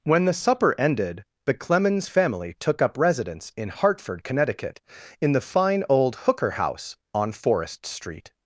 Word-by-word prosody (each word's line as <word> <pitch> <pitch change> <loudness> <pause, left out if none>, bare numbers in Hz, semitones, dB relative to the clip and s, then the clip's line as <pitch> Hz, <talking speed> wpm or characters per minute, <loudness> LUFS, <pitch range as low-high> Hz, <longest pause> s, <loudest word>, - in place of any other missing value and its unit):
When 165 +3 +4
the 180 - +3
supper 245 +8 +3
ended 110 - 0 0.2
the 135 - +2
Clemens 195 +5 +1
family 90 - 0
took 150 - -1
up - - +2
residence 145 - 0
in 110 -2 -7
Hartford, 195 - -1
Connecticut, 145 +3 -2 0.4
in 150 - +3
the 130 -2 +3
fine 195 +1 +1
old 130 -3 +4
Hooker - - 0
house, - - -4 0.2
on 105 +1 0
Forest 105 - -2
Street. - - -10
150 Hz, 155 wpm, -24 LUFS, -, 0.4 s, When